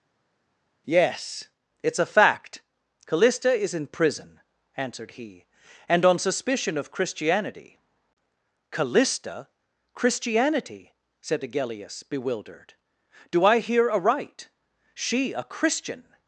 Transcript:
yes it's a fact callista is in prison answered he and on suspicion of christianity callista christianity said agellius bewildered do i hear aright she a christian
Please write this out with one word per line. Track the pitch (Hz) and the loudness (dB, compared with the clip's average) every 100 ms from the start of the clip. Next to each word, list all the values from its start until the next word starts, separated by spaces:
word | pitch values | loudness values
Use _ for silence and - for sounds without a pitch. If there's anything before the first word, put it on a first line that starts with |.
| _ _ _ _ _ _ _ _ | _ _ _ _ _ _ _ _
yes | - 170 151 - - - - _ _ _ | 0 2 2 -2 -12 -14 -16 _ _ _
it's | 156 160 | -4 0
a | |
fact | 170 208 190 117 - - _ _ _ _ - | 2 6 6 4 -10 -20 _ _ _ _ -4
callista | 160 233 - 254 | 2 4 4 0
is | 247 196 | 0 -2
in | 170 143 | -4 -8
prison | - 160 110 85 82 _ _ _ - | 0 0 0 -14 -20 _ _ _ -10
answered | 135 - 110 | -10 -10 -16
he | - 113 90 _ _ - - - | -14 -16 -16 _ _ -20 -20 2
and | 175 | 4
on | 180 180 | 6 4
suspicion | 190 180 - 269 - 151 | 0 -2 -2 0 -2 -4
of | 131 | -6
christianity | - 180 - 156 190 170 - - _ _ _ _ _ _ _ _ _ _ | -4 -4 0 0 0 -2 -12 -20 _ _ _ _ _ _ _ _ _ _
callista | - 135 160 262 - - 90 139 _ _ _ _ | -4 2 2 2 -2 -10 -12 -16 _ _ _ _
christianity | - 240 233 233 220 277 320 - 101 90 _ _ _ | -2 0 0 -2 0 2 -2 -6 -18 -20 _ _ _
said | - 147 | -6 -4
agellius | 123 139 127 107 92 - | -4 -4 -4 -8 -12 -16
bewildered | - 143 127 113 95 82 - _ _ _ _ - - | -10 -6 -4 -6 -10 -20 -20 _ _ _ _ -20 -4
do | 170 190 | 4 4
i | 233 | 4
hear | 190 240 233 | 2 2 2
aright | 214 180 269 - - - _ _ _ _ | 2 0 0 -6 -16 -20 _ _ _ _
she | - - 240 254 | -10 -4 -2 -2
a | 117 | -6
christian | - - 311 - - 87 _ _ | -10 -2 -2 -2 -8 -12 _ _